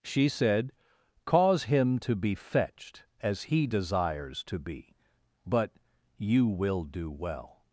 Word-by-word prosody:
She 140 +1 +3
said, 115 -1 +1 0.5
"Cause 180 0 +5
him 130 -3 +3
to 120 0 -1
be 100 0 -1
fetched - - -3 0.2
as 100 -2 -2
he 155 -1 +1
desires 90 - -2
to - - -6
be, - - -12 0.5
but - - +1 0.4
you 120 +4 +3
will 95 -3 -1
do 80 +2 -8
well." 85 +5 -9
105 Hz, 130 wpm, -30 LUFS, 90-130 Hz, 0.5 s, Cause